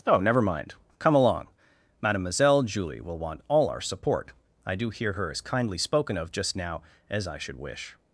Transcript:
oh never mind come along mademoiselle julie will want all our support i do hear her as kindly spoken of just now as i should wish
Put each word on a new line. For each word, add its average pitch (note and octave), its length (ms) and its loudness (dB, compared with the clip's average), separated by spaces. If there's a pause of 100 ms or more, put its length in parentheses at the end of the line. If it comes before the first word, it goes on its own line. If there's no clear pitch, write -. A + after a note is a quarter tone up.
oh E3 120 6
never A2+ 220 4
mind F2+ 340 -2 (240)
come D#3+ 160 4
along A#2 320 4 (540)
mademoiselle G#2+ 600 4
julie F#2 380 -4
will E2 180 -10
want D#2+ 300 -8
all D3 200 4
our A#1+ 120 -6
support - 520 -4 (340)
i F#2+ 100 -4
do A2 140 -4
hear G#2 240 -4
her F2+ 160 -4
as - 100 -8
kindly A#2 380 -4
spoken D3 380 -2
of E2 160 -6
just - 240 -4
now F2 260 -6 (280)
as G2+ 180 -4
i D2 100 -10
should C#2 200 -12
wish - 380 -14 (180)